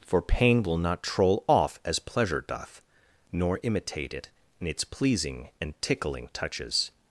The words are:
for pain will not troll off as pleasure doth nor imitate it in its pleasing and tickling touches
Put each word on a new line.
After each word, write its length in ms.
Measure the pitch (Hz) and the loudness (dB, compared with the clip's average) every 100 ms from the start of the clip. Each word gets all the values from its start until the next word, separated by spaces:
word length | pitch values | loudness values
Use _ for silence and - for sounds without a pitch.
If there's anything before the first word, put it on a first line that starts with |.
for 200 | - 90 | 0 -2
pain 420 | - - 123 120 | 2 4 6 4
will 140 | 92 82 | 2 0
not 260 | 85 87 | 0 -2
troll 400 | - - 92 98 - | -4 4 4 4 4
off 320 | 135 76 - | 4 4 -2
as 140 | - 82 | -4 -4
pleasure 440 | - 127 104 71 | -4 -2 0 -2
doth 360 | - - - - _ _ _ _ _ | -6 -10 -10 -20 _ _ _ _ _
nor 280 | 85 87 95 | -2 0 0
imitate 500 | 123 101 - 78 67 | -2 -2 -4 -8 -8
it 160 | 65 - _ _ _ | -10 -14 _ _ _
in 80 | 85 | -6
its 160 | 73 | -6
pleasing 680 | - - 139 104 76 64 - _ | -8 -2 0 0 -2 -8 -14 _
and 140 | 78 - | -10 -8
tickling 480 | - 139 78 65 62 | -4 -2 -2 -6 -10
touches 580 | - 80 - - - - _ _ | -8 -8 -8 -4 -4 -4 _ _